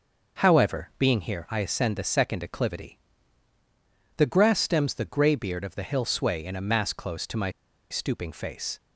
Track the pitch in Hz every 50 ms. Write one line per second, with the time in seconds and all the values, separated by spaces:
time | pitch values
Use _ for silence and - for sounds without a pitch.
0 | _ _ _ _ _ _ _ - - 190 170 147 110 - - 80 80 - _ _
1 | 135 131 127 104 85 - 104 85 82 - 113 110 101 87 - - 127 110 104 -
2 | 92 - - 143 127 - - 90 85 - - - 123 110 90 - - - _ _
3 | _ _ _ _ _ _ _ _ _ _ _ _ _ _ _ _ _ _ _ _
4 | _ _ _ - 151 123 - 180 202 226 214 - - - 175 156 143 135 - -
5 | 110 85 - 143 143 151 151 117 - 95 90 90 90 95 - - 92 - 139 135
6 | 120 - - - 139 113 90 80 80 90 95 95 95 104 113 110 101 - - -
7 | - 95 85 85 - - - 113 101 95 - _ _ _ _ _ _ _ - -
8 | - - 120 - 87 80 78 - - 82 67 - - - - - _ _ _